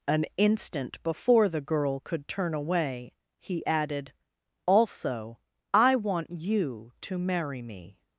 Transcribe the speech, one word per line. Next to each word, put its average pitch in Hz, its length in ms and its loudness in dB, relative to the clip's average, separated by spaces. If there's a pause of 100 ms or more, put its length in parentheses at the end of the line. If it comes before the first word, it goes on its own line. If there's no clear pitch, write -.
An 156 180 2 (120)
instant 208 640 0
before 220 440 4
the 160 140 -2
girl 143 380 0
could 147 280 -6
turn 175 260 -2
away 147 600 -2 (260)
he 175 260 -6
added, 147 480 -2 (520)
"Also, 131 720 2 (340)
I 247 220 6
want 196 340 -2
you 156 720 -2
to 185 160 -6
marry 170 440 -2
me." 101 380 -12 (180)